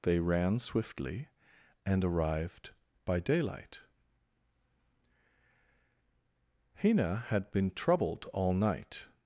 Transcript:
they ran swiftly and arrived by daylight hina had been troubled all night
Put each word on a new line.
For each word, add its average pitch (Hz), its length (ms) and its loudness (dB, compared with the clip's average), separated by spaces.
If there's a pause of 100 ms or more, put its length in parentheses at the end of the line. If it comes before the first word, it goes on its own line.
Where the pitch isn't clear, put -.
they 87 160 4
ran 87 400 2
swiftly 110 680 -6 (560)
and 95 180 2
arrived 82 680 0 (340)
by 90 140 0
daylight 139 640 -2 (3000)
hina 117 460 2
had 101 240 -2
been 95 200 2
troubled 117 640 0
all 92 200 2
night 95 540 -2 (180)